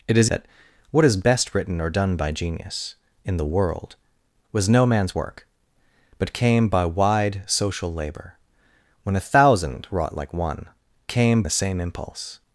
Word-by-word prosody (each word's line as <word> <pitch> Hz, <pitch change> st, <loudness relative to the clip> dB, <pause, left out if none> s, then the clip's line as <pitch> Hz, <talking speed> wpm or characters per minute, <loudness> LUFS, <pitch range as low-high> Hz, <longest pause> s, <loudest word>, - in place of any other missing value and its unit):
It 115 Hz, -, +2 dB
is 115 Hz, 0 st, +6 dB
that -, -, -1 dB, 0.5 s
what 155 Hz, +2 st, +5 dB
is 120 Hz, -9 st, +5 dB
best 120 Hz, +4 st, +2 dB
written 95 Hz, -4 st, -2 dB
or 80 Hz, -, -2 dB
done 95 Hz, +1 st, -1 dB
by 75 Hz, -2 st, -2 dB
genius, 80 Hz, +1 st, -6 dB, 0.3 s
in 95 Hz, -3 st, -3 dB
the 75 Hz, -, -3 dB
world, 85 Hz, +2 st, -2 dB, 0.6 s
was 105 Hz, -2 st, 0 dB
no 125 Hz, +2 st, +7 dB
man's 105 Hz, -7 st, +1 dB
work, -, -, -7 dB, 0.7 s
but -, -, -4 dB
came 115 Hz, -2 st, +3 dB
by 90 Hz, -2 st, +1 dB
wide 100 Hz, +2 st, +1 dB
social 95 Hz, -4 st, -1 dB
labor, 75 Hz, -2 st, -10 dB, 0.7 s
when 100 Hz, -1 st, -2 dB
a 95 Hz, -, -3 dB
thousand 125 Hz, -, +4 dB
wrought -, -, -3 dB
like -, -, -9 dB
one, 85 Hz, -4 st, -5 dB, 0.4 s
came 115 Hz, -2 st, +3 dB
the -, -, -6 dB
same 95 Hz, +2 st, 0 dB
impulse. 85 Hz, 0 st, -9 dB
95 Hz, 165 wpm, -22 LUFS, 85-115 Hz, 0.7 s, no